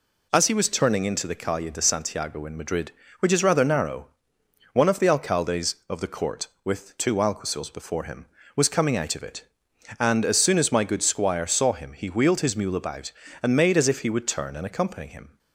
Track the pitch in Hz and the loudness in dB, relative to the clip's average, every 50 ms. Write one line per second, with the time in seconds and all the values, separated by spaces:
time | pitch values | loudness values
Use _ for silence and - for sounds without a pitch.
0 | _ _ _ _ _ _ - 160 165 - 226 214 196 - - - 143 127 107 98 | _ _ _ _ _ _ 2 2 4 4 2 0 0 0 2 2 2 4 4 2
1 | 95 101 101 87 - 82 87 - - - 82 82 82 80 78 82 - - - 82 | 0 0 -2 -2 -4 -6 -8 -6 -4 -4 -2 -2 -4 -6 -4 0 0 0 0 0
2 | 80 - - 80 78 78 - 78 76 78 78 78 78 - 95 85 78 - _ _ | -6 -6 -6 -6 -6 -6 -8 -10 -10 -10 -10 -10 -6 -2 -2 -2 -2 -4 _ _
3 | _ - - _ - 180 190 175 180 190 175 143 127 143 156 143 95 73 65 64 | _ -20 -4 _ 2 2 2 4 4 4 4 4 4 4 2 0 0 -2 -4 -10
4 | - _ _ _ _ _ _ _ _ _ _ _ _ _ _ 120 147 185 196 - | -12 _ _ _ _ _ _ _ _ _ _ _ _ _ _ 4 4 4 4 4
5 | 190 180 156 143 - - 95 87 87 90 87 87 85 - - _ _ - 95 85 | 4 4 4 2 2 0 0 0 0 0 -2 -2 -2 -4 -6 _ _ -10 -6 -6
6 | - - - - 90 71 - - - _ _ _ _ 95 98 - - - _ - | -6 -8 -4 -4 -4 -4 -4 -8 -12 _ _ _ _ -4 -4 -4 -6 -20 _ -4
7 | - 123 113 98 104 107 95 - - - - 71 73 - - - - - - 80 | -2 0 2 2 2 0 0 -4 -6 -6 -6 -6 -8 -10 -12 -16 -8 -6 -6 -6
8 | 71 71 64 65 - _ _ _ - - _ - 143 - - 170 156 151 127 95 | -6 -8 -12 -14 -16 _ _ _ -20 -6 _ 0 0 2 2 2 2 2 0 0
9 | 78 78 - - - - - - - _ _ _ _ _ _ _ _ - - _ | -2 -4 -6 -8 -8 -12 -12 -16 -18 _ _ _ _ _ _ _ _ -20 -4 _
10 | 120 117 117 113 110 - 107 - - - 190 175 143 - 123 113 107 95 104 90 | 2 4 4 4 2 2 2 4 4 4 4 2 2 2 2 2 2 2 -2 0
11 | - - - - 101 95 90 85 85 - - - 135 127 104 - 78 69 73 - | 0 -2 0 2 0 0 0 0 -2 -2 0 2 2 2 0 -2 -10 -14 -10 -8
12 | 104 92 87 110 131 165 185 - - 135 98 107 101 92 92 90 82 80 71 67 | -8 -4 0 2 2 2 2 2 0 -2 -2 -2 -2 -2 -2 -2 -4 -6 -8 -8
13 | 69 - _ - - - - - - 123 123 139 165 185 185 170 131 135 135 - | -12 -16 _ -18 -20 -20 -10 -4 0 2 4 4 4 4 4 4 4 2 0 0
14 | - 117 110 120 120 - - - 71 67 71 73 87 98 - - 113 95 - - | -2 -2 -2 -2 -2 -4 -4 -4 -6 -6 -8 -8 -8 -6 -4 -4 -4 -4 -4 -10
15 | 76 73 - 71 - 73 _ _ _ _ | -12 -12 -14 -18 -20 -20 _ _ _ _